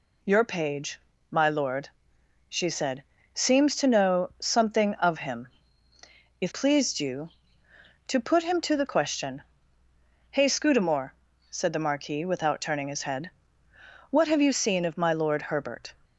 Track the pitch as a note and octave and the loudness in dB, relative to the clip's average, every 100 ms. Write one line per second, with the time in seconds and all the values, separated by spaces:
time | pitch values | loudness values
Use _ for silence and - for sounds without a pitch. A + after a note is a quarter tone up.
0 | _ _ - G3+ A#3+ F3+ D3+ C#3+ C#3+ - | _ _ 2 2 2 -2 -4 -4 -8 -12
1 | _ _ _ E3 D#3 D3+ C#3 C3 C#3+ _ | _ _ _ 2 2 2 -2 -4 -8 _
2 | _ _ _ _ _ - F3 - C#3+ C3 | _ _ _ _ _ -4 -4 -2 -4 -4
3 | _ _ _ - - C4 C#4+ - C4+ A3 | _ _ _ -6 2 4 4 2 2 4
4 | F#3+ F3+ F3+ _ - A#3 A3+ A3 G#3 - | 4 2 -2 _ 0 2 2 2 0 2
5 | F3 D#3+ C3+ A#2 B2+ _ _ _ _ _ | 0 0 -8 -10 -12 _ _ _ _ _
6 | - _ _ _ F3+ - C#4 D4 B3 - | -20 _ _ _ -6 0 2 2 2 -4
7 | C#3+ B2+ E3 _ _ _ _ - - _ | -6 -6 -10 _ _ _ _ -20 -20 _
8 | - C4 - E4 E4+ F4+ - D4 C#4 F3 | -2 -2 2 2 2 -2 0 -2 0 0
9 | D3 - C#3 C3 - _ _ _ _ _ | -2 -4 -8 -10 -16 _ _ _ _ _
10 | _ _ _ - C#4 - - B3+ F3 D3 | _ _ _ 0 2 2 2 2 2 -2
11 | C3 _ _ _ _ - F3+ D#3 D#3 C#3+ | -4 _ _ _ _ -4 -4 -2 -2 -4
12 | - D3 F3+ F3 D#3 D3 - D3 C#3 C#3+ | -4 -6 -4 -2 0 -2 -4 -4 -4 -6
13 | C#3+ C3+ E3 _ _ _ _ _ - - | -6 -6 -8 _ _ _ _ _ -20 -20
14 | - C#4+ D#4 D4+ C#4+ B3+ A3+ F#3 F3 E3+ | 0 2 2 4 2 2 0 0 -2 0
15 | E3+ D#3+ D#3 D3+ - D3 B2 A#2 - - | 0 2 0 0 -2 -4 -4 -12 -16 -20
16 | _ | _